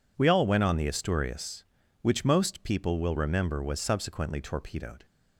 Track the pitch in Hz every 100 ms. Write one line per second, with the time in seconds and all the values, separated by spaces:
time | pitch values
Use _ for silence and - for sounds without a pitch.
0 | _ - 139 185 113 104 101 80 73 -
1 | - 82 64 62 - - _ _ _ _
2 | 113 123 135 165 190 - - 98 87 85
3 | 85 76 76 92 90 73 69 71 - 104
4 | - - 73 71 - 76 - 80 58 69
5 | - _ _